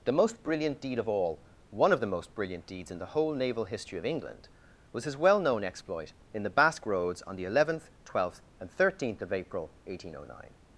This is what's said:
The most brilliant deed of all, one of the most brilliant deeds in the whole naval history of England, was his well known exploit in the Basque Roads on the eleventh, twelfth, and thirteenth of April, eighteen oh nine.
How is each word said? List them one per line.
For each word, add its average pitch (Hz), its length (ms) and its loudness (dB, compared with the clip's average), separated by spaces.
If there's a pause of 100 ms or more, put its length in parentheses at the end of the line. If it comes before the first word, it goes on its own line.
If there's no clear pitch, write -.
The 127 140 2
most 220 240 4
brilliant 151 400 -2
deed 131 160 -2
of 107 100 0
all, 92 360 0 (260)
one 139 220 4
of 160 80 4
the 113 100 0
most 87 240 -4
brilliant 92 320 -6
deeds 92 240 -10
in 90 80 -8
the 87 160 -10
whole 156 220 2
naval 123 300 0
history 98 340 -8
of 82 60 -8
England, 107 440 -6 (440)
was 117 100 -4
his 143 140 -6
well 190 240 6
known 120 240 2
exploit 87 480 -8 (200)
in 107 100 -4
the 101 120 -4
Basque 156 300 4
Roads 90 380 0
on 95 120 -10
the 92 80 -6
eleventh, 151 480 0 (140)
twelfth, 90 360 -2 (200)
and 92 100 -10
thirteenth 143 500 0
of 98 120 -4
April, 90 400 -4 (140)
eighteen 87 280 -10
oh 71 80 -12
nine. 62 300 -18 (240)